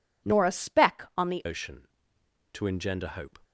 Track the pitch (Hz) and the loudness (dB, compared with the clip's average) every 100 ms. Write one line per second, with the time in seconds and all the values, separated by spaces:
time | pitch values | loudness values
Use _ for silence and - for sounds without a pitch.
0 | _ _ 202 208 180 - - - 262 - | _ _ 2 4 4 0 0 4 4 2
1 | - - 180 180 - - - 67 _ _ | -8 -2 -2 -2 -6 -8 -10 -14 _ _
2 | _ _ _ _ _ - 101 92 98 92 | _ _ _ _ _ -4 -2 -2 -2 -4
3 | 87 - 71 - _ | -6 -8 -12 -16 _